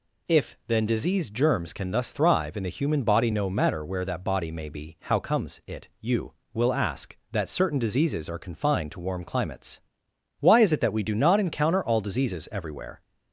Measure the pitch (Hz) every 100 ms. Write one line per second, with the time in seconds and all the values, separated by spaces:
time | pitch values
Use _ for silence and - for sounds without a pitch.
0 | _ _ - 160 - - - 113 107 113
1 | 147 196 120 107 151 104 85 - 92 104
2 | - - 160 107 76 101 92 - 143 151
3 | 110 107 117 104 98 98 160 85 76 92
4 | 90 85 98 95 82 80 78 76 78 -
5 | - 107 - 147 - - - 78 - _
6 | 113 113 65 _ _ 107 120 127 101 69
7 | - - _ 107 95 - 185 143 117 113
8 | 160 95 80 85 - 82 147 117 76 92
9 | 90 92 85 131 90 62 - - _ _
10 | _ _ _ _ 151 226 202 151 117 107
11 | 104 104 147 208 185 - 156 185 - 113
12 | 101 95 127 87 - 101 82 71 60 -
13 | _ _ _